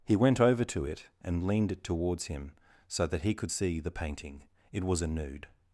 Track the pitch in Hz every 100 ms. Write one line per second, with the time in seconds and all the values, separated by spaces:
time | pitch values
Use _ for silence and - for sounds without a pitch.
0 | - 101 127 123 120 120 117 90 71 80
1 | - _ 90 87 92 104 104 90 - 85
2 | 87 87 - 73 71 - _ - _ -
3 | 85 87 101 104 85 - 95 82 82 -
4 | 78 71 76 71 - _ _ 104 92 85
5 | 82 80 73 71 - _ _